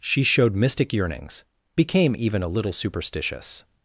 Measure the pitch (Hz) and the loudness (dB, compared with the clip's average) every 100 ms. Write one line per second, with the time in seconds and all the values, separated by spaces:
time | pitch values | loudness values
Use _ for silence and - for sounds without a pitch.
0 | - - 131 - 120 98 127 - 143 107 | -2 0 2 4 4 4 0 2 0 0
1 | 90 76 71 - _ _ _ - 165 185 | -2 -4 -10 -12 _ _ _ 0 2 4
2 | 160 113 113 101 87 90 101 87 104 85 | 2 2 0 0 0 -2 -2 -4 -4 -4
3 | - 78 - 67 - - - _ | -6 -6 -6 -6 -6 -6 -8 _